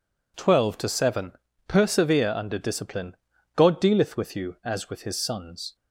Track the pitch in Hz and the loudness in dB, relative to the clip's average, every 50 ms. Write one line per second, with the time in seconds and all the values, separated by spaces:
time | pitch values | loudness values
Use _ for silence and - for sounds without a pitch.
0 | _ _ _ _ _ _ _ - - - 185 139 113 107 98 - - 104 - - | _ _ _ _ _ _ _ -2 2 4 4 4 4 0 -2 -4 -6 -4 -2 0
1 | 139 123 113 107 95 90 - _ _ _ _ _ _ - - 190 208 208 - - | 0 0 0 -2 -8 -8 -14 _ _ _ _ _ _ 0 2 2 2 4 2 0
2 | 175 151 160 147 117 104 110 113 107 104 107 98 - 110 - - 110 - - 101 | 2 4 4 2 2 0 -2 -4 -6 -6 -6 -4 -4 -4 -6 -6 -8 -8 -8 -10
3 | 92 92 - _ _ _ _ _ _ _ _ - 156 175 170 - - 196 214 202 | -10 -10 -14 _ _ _ _ _ _ _ _ 6 6 6 6 4 2 2 4 4
4 | 147 - - - 104 - - 101 92 90 90 _ _ 117 110 101 - _ 101 - | 2 0 0 -6 -6 -6 -6 -6 -6 -8 -10 _ _ -6 -6 -6 -6 _ -14 -10
5 | - 107 95 - - - 113 101 87 82 87 - - - _ _ _ _ | -8 -8 -6 -6 -6 -6 -6 -8 -10 -14 -14 -12 -14 -14 _ _ _ _